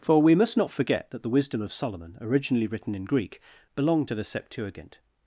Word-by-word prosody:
For 155 -1 +5
we 160 +2 +8
must 230 +7 +4
not 205 - +2
forget 140 -4 -1
that 125 - -11
the - - -5
Wisdom 140 -1 +1
of 105 - -7
Solomon, 90 -11 -7
originally 125 -1 +1
written 110 -1 -6
in 95 -1 -8
Greek, 95 - -2 0.4
belonged 150 0 +2
to 120 - -4
the 110 - -4
Septuagint. - - -9
130 Hz, 205 wpm, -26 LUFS, 110-150 Hz, 0.4 s, we